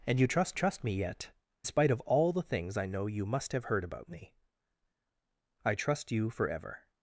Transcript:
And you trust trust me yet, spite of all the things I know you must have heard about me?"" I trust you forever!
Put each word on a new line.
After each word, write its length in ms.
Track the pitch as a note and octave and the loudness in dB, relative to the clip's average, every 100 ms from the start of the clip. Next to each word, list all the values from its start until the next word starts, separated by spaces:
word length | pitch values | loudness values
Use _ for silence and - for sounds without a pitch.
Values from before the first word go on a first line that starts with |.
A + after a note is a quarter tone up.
| - | 0
And 120 | B2+ | 4
you 80 | B2+ | 4
trust 320 | E3+ F#3 | 4 0
trust 300 | - F#3+ - | 0 0 0
me 100 | B2 | -2
yet, 360 | G2 F2+ - - _ _ _ | 0 -2 -4 -14 _ _ _
spite 260 | - - D3 | -2 4 4
of 100 | B2 | 4
all 300 | - C3+ E3+ | 2 4 4
the 100 | F3 | 0
things 340 | - G2 F2 G#2 | -2 -4 -2 -4
I 100 | G2 | -2
know 200 | F#2+ G#2 | -2 -2
you 200 | G#2 G2 | -2 -2
must 260 | C3+ - | -2 -2
have 140 | C3 - | -4 0
heard 180 | G#2 | -2
about 240 | F2 C2+ A#1 | -2 -10 -12
me?"" 260 | E2+ - _ _ _ _ _ _ _ _ _ _ _ _ _ | -16 -16 _ _ _ _ _ _ _ _ _ _ _ _ _
I 100 | A2+ | -2
trust 380 | G#2+ - C#3+ - | 0 0 -2 -2
you 180 | A2 A2 | -2 -2
forever! 540 | - E2+ D#2+ - - _ _ | -2 -2 -2 -8 -14 _ _